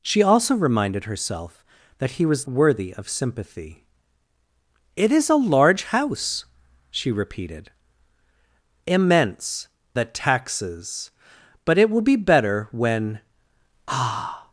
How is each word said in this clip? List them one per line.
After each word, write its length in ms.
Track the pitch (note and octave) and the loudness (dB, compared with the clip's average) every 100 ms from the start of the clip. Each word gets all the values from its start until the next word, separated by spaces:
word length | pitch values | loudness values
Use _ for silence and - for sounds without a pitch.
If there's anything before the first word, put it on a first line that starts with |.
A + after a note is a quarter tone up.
She 220 | - G#3 | 0 2
also 320 | G3 A#3 A#3 | 6 4 4
reminded 500 | B3 D3+ A2 G2+ G2 | 0 2 2 0 -4
herself 580 | G#2+ G2+ - F2 E2+ _ _ _ _ _ | -6 -8 -8 -8 -10 _ _ _ _ _
that 140 | C3 | -8
he 140 | - D#3+ | -2 0
was 220 | C#3+ C3+ | 0 -2
worthy 460 | B2+ D3+ A#2+ F#2 | 2 2 2 -6
of 160 | - G2 | -10 -12
sympathy. 760 | - B2+ A#2 G2+ - D#2+ E2+ _ _ _ _ _ _ _ _ _ _ _ - | -6 -6 -6 -12 -12 -16 -18 _ _ _ _ _ _ _ _ _ _ _ -2
"It 160 | G#3+ | 2
is 180 | D4+ D4 | 2 4
a 60 | D4+ | 2
large 480 | A#3 C3+ D3 F#3+ | 4 6 6 4
house," 640 | - - C#4+ C3+ - - - _ _ _ _ | 0 -2 -2 -4 -6 -8 -12 _ _ _ _
she 220 | - C3+ | -6 -4
repeated. 600 | G#2 G2 - F2 D#2 - _ _ _ _ _ _ _ _ _ _ _ - | -2 -4 -8 -10 -12 -18 _ _ _ _ _ _ _ _ _ _ _ -2
"Immense; 840 | F#3 F3+ E3+ A2+ - - - - _ _ | 2 4 4 2 -4 -10 -10 -14 _ _
the 100 | B2 | -6
taxes! 1040 | A2+ - C#3+ B2+ B2+ - F#2+ E2+ F2+ - - _ _ - _ _ | -6 -4 0 0 -2 -8 -8 -10 -14 -14 -16 _ _ -20 _ _
But 140 | - E3 | 0 4
it 100 | A3 | 4
will 120 | A3+ | 4
be 160 | A3 C4+ | 2 2
better 520 | F#3 D#3 G#2+ G#2 G#2+ | 4 4 4 -2 -4
when 500 | A#2 A#2 A2+ A2 A2 _ _ _ _ _ _ - | -2 0 0 -2 -8 _ _ _ _ _ _ -8
Ah! 600 | C3 A#2+ - - - - | -4 -4 -4 -10 -14 -18